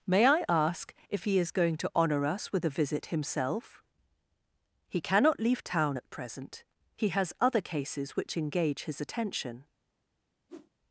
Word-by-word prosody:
"May 190 Hz, +5 st, +6 dB
I 295 Hz, +6 st, +6 dB
ask 165 Hz, 0 st, +1 dB
if 205 Hz, -, -4 dB
he 200 Hz, -2 st, +3 dB
is 175 Hz, -2 st, +1 dB
going 170 Hz, -3 st, +2 dB
to -, -, -3 dB
honour 150 Hz, -4 st, +3 dB
us 155 Hz, +8 st, -3 dB
with 185 Hz, -4 st, 0 dB
a 160 Hz, -, +1 dB
visit 150 Hz, 0 st, -1 dB
himself?" 150 Hz, -, -3 dB, 1.1 s
"He -, -, -1 dB
cannot 310 Hz, 0 st, +4 dB
leave 240 Hz, +3 st, +1 dB
town 150 Hz, -6 st, 0 dB
at 130 Hz, -, -9 dB
present. -, -, -10 dB, 0.3 s
He 210 Hz, -, +1 dB
has 190 Hz, -3 st, 0 dB
other 245 Hz, -3 st, +4 dB
cases 145 Hz, -4 st, -5 dB
which -, -, -3 dB
engage 155 Hz, -1 st, -1 dB
his 155 Hz, -1 st, -7 dB
attention." 145 Hz, -, -4 dB
165 Hz, 155 wpm, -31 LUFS, 150-200 Hz, 1.1 s, May